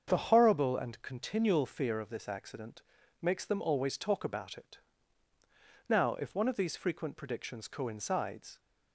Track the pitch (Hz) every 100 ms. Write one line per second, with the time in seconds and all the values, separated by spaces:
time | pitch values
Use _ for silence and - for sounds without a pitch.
0 | - 175 - 226 233 151 135 127 123 -
1 | - 123 - 220 226 170 131 - 127 110
2 | 107 113 - 101 - 110 110 - _ _
3 | _ _ 165 185 - 202 165 139 135 -
4 | - 202 - 104 95 - - - _ _
5 | _ _ _ _ _ _ - - - 214
6 | 127 - 131 190 226 240 175 - 185 156
7 | 151 - 123 120 - 117 - - 123 107
8 | - 180 101 101 - - _ _ _